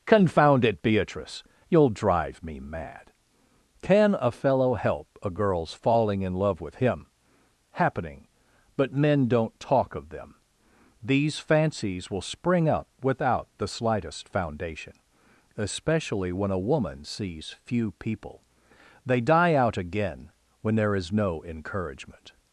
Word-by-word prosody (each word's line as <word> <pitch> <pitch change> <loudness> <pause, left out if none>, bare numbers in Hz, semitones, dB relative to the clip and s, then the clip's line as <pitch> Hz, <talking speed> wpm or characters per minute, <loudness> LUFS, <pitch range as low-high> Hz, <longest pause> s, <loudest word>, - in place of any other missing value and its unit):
'Confound 150 - +7
it, - - +1
Beatrice! 110 -3 -1 0.3
you'll 155 -5 +7
drive 105 - -1
me 80 -4 -11
mad. 75 +3 -13 0.7
Can 205 +2 +5
a 120 -9 0
fellow 130 -1 +2
help 120 - -2 0.2
a - - -3
girl's 85 -3 -2
falling 115 -5 +2
in 95 -1 -4
love 100 -1 0
with - - -12
him? - - -1 0.7
happening, 70 -4 -2 0.5
but 135 -2 0
men 145 -2 +3
don't 115 -2 0
talk - - +1
of - - -11
them. - - -15 0.7
These 140 +2 +1
fancies 140 - 0
will 95 -3 -5
spring 175 - 0
up 150 - 0
without 135 0 0
the - - -4
slightest 110 -5 -4
foundation, 80 -4 -6 0.6
especially 110 - -2
when 100 +2 -2
a 95 - -1
woman 75 -5 -2
sees 85 -3 -9
few 115 -4 -2
people; 110 -1 -9 0.6
they 125 -1 +2
die 165 +6 +5
out 125 -6 +3
again 95 -7 -5 0.3
when 110 0 0
there 105 -2 +2
is 95 0 -5
no 100 -7 -1
encouragement. 80 -2 -10
110 Hz, 135 wpm, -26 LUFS, 90-135 Hz, 0.7 s, Confound